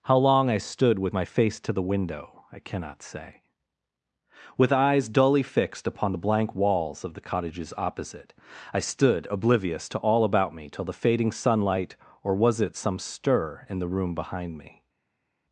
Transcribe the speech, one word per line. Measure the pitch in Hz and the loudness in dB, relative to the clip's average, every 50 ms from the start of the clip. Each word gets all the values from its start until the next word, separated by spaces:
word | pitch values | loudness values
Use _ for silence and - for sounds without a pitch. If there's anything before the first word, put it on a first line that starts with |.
| _ | _
How | - 131 | 4 4
long | 131 131 135 135 135 135 127 | 6 6 6 6 6 4 2
I | 113 | 0
stood | 101 - - - - 135 120 110 | 0 -2 -6 0 2 4 4 4
with | 98 95 90 | 4 0 -2
my | 95 92 90 | 0 -2 -4
face | - - 127 113 107 - - | 0 2 2 2 2 0 -4
to | - - 101 | -6 -4 -2
the | 98 | -2
window | 90 92 101 98 95 82 78 73 71 - _ - _ _ - | -2 0 0 -2 -2 -4 -6 -10 -12 -16 _ -20 _ _ -20
I | 80 | -20
cannot | _ - - 95 85 73 71 _ - | _ -8 -8 -8 -8 -8 -12 _ -18
say. | - - 80 78 - - _ _ _ _ _ _ _ _ _ _ _ _ _ _ _ _ _ _ _ _ - - - - | -14 -14 -14 -14 -14 -20 _ _ _ _ _ _ _ _ _ _ _ _ _ _ _ _ _ _ _ _ -20 -20 -12 2
With | - 131 123 | 2 2 4
eyes | 139 131 135 139 143 143 123 110 | 4 2 4 4 2 2 0 2
dully | 107 131 131 135 143 147 139 | 2 4 4 6 4 2 0
fixed | - - - 98 - - - - | 2 0 0 0 0 -6 -6 -8
upon | - - - - 98 | -8 -4 -2 -2 -2
the | 92 85 | -2 -2
blank | 90 104 107 110 110 107 - | 0 0 2 2 0 -2 -2
walls | 95 98 101 98 87 82 76 73 - - | -2 0 0 2 0 -2 -4 -8 -10 -12
of | 87 80 | -12 -12
the | - | -12
cottages | _ - - 90 85 85 80 90 82 78 - - | _ -6 -4 -4 -4 -6 -8 -8 -10 -10 -6 -6
opposite, | 95 90 - - 76 - - 82 - _ _ _ _ - - - - - - | -6 -6 -4 -6 -10 -10 -12 -18 -20 _ _ _ _ -20 -20 -20 -18 -6 -6
I | 98 | -4
stood | - - - - 139 127 104 85 76 - | -4 -4 0 2 2 4 4 0 -2 -6
oblivious | 101 98 101 117 123 110 92 90 80 - - - | -6 -2 2 2 2 2 2 -4 -6 -6 -8 -8
to | - - | -8 -2
all | - 110 110 117 113 | 0 2 2 2 2
about | 101 101 101 95 85 80 | 2 2 2 2 0 -4
me | 80 76 73 | -12 -14 -12
till | - - 90 | -10 -8 -8
the | 90 90 | -8 -8
fading | - - 120 117 117 117 110 | 0 0 0 2 2 0 -2
sunlight | 104 - - 127 113 110 101 98 95 95 92 - - _ - - _ _ _ | -2 0 0 2 2 4 2 2 0 -2 -4 -6 -12 _ -20 -20 _ _ _
or | 101 95 | -2 0
was | 98 113 120 113 110 | 2 2 2 2 2
it | 107 87 - | -2 -4 -4
some | - - 104 92 95 | -4 -4 -4 -4 -4
stir | - - - - - 139 131 107 82 78 73 - - - | -8 -12 -14 -4 0 0 0 0 0 -4 -10 -14 -10 -8
in | 101 92 | -6 -4
the | 90 87 | -4 -2
room | 92 95 92 87 85 | -2 -2 -2 -2 -4
behind | 82 82 - 92 90 90 87 82 76 | -6 -6 -6 -6 -8 -6 -8 -10 -12
me? | 76 78 - _ _ _ _ _ _ _ _ _ _ _ _ _ _ _ | -16 -20 -20 _ _ _ _ _ _ _ _ _ _ _ _ _ _ _